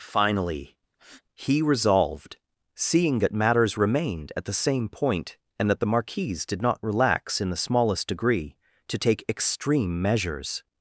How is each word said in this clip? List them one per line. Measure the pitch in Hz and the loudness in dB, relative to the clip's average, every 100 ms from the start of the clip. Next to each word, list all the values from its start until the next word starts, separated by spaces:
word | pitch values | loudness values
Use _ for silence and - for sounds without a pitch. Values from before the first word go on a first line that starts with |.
Finally, | - 110 104 101 87 76 67 _ _ _ - - _ _ | -2 2 2 2 0 -4 -8 _ _ _ -20 -20 _ _
he | - 143 | -2 0
resolved, | 156 131 110 95 78 76 - - _ _ _ | 2 2 4 4 2 -4 -14 -20 _ _ _
seeing | - - 170 170 123 | -8 0 2 4 2
that | 104 | 0
matters | 107 110 117 113 - | 2 2 4 2 2
remained | 101 135 160 82 76 - | 0 2 -2 -6 -8 -8
at | - | -6
the | |
same | 98 151 135 110 | -4 -2 -2 -4
point | - 143 92 - - _ - | -2 0 0 -4 -16 _ -2
and | 104 | 0
that | 101 | 2
the | 104 | 2
marquise | 117 113 - 170 82 - | 0 -2 -6 -6 -6 -6
did | 95 | -2
not | 120 - | -2 -2
relax | 113 104 127 85 - - | -2 0 2 0 -2 -4
in | 95 | -2
the | 85 | -4
smallest | - 123 117 92 - | 0 2 2 0 -4
degree, | 87 117 107 76 _ _ _ - | -2 0 0 -4 _ _ _ -8
to | 113 | -2
take | 120 110 - | 2 0 -2
extreme | - - - 139 147 92 85 | -4 -4 -4 0 0 2 0
measures. | 95 110 92 71 69 - _ _ | 0 0 -2 -6 -8 -12 _ _